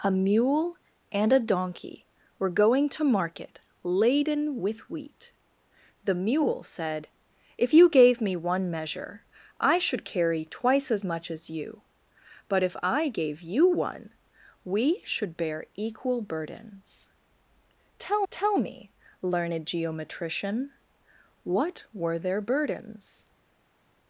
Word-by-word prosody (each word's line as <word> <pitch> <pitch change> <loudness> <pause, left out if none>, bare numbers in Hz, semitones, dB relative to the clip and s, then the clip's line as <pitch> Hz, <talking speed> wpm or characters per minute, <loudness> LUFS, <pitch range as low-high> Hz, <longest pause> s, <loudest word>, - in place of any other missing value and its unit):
"A 200 - +3
mule 240 - +2 0.3
and 210 +2 +2
a 265 - +8
donkey 185 -6 -3 0.3
were 190 - +1
going 230 +10 +4
to 305 - -2
market 195 - -1 0.2
laden 285 - +2
with 220 0 -4
wheat. 325 +9 -11 0.7
The 195 - +1
mule 230 - +1
said 155 -2 -4 0.5
If 250 +5 +1
you 345 +2 +11
gave 250 -4 +8
me 195 -3 0
one 180 +1 -1
measure 165 +6 -6 0.3
I 345 - +5
should 360 - -1
carry 165 -4 0
twice 265 - +2
as 210 -3 0
much 170 -2 -4
as 160 0 -5
you, 185 +8 -8 0.7
but 190 -2 +2
if 180 - -2
I 290 - +1
gave 160 - -4
you 235 - +4
one 355 - -2 0.5
we 240 - +1
should 185 -7 -3
bear 155 -2 -4
equal 225 +4 -3
burdens. 195 +3 -6 0.9
Tell 415 0 0
tell 415 +1 +1
me, - - -4 0.3
learned 170 -3 -2
geometrician, 170 - -4 0.7
what 355 +1 -2
were 170 -4 -3
their 185 +3 -1
burdens." 225 -3 -3
205 Hz, 120 wpm, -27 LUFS, 175-270 Hz, 0.9 s, you